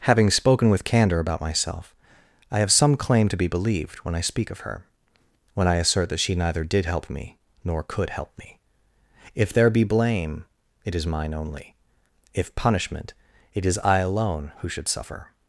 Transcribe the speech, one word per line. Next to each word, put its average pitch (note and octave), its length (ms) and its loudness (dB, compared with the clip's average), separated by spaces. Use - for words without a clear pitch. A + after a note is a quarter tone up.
"Having A2+ 260 6
spoken B2+ 400 4
with F#2+ 120 2
candor G#2 360 4
about E2 220 -2
myself, D#2 520 -6
I - 80 -2
have G#2 140 2
some D3 260 6
claim A2 320 2
to G2 80 -2
be F2+ 80 0
believed F2+ 520 -4
when E2 180 -6
I E2+ 60 -2
speak - 280 -4
of - 120 -12
her; - 260 -12
when F#2+ 140 2
I F2 80 4
assert E2+ 340 0
that E2 100 -4
she - 140 -2
neither E2+ 300 -2
did F2 240 0
help E2+ 200 -4
me C#2 300 -12
nor E2 200 -2
could - 260 -4
help - 300 -10
me. - 180 -20
If G#2+ 180 0
there A#2 160 6
be A2+ 140 2
blame, G#2+ 600 0
it F2+ 100 -4
is D#2+ 100 -2
mine D#2 300 -4
only; D#2 400 -10
if - 220 -4
punishment, - 580 -2
it G2 100 -4
is F#2 140 0
I F#2+ 220 2
alone F#2 600 -2
who F2 80 -6
should D#2+ 200 -8
suffer." - 440 -10